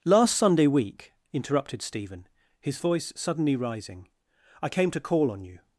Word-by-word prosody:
"Last 215 +7 +6
Sunday 175 -8 +6
week," 140 -8 0 0.2
interrupted - - -2
Stephen, 95 -4 -9 0.3
his 140 -2 -5
voice 170 -1 -1
suddenly 160 -5 0
rising, 105 -7 -7 0.5
"I - - -3
came 185 -1 +1
to 160 - -4
call 155 -5 +1
on 100 -3 -11
you. 90 -1 -18
145 Hz, 155 wpm, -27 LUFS, 100-170 Hz, 0.5 s, Last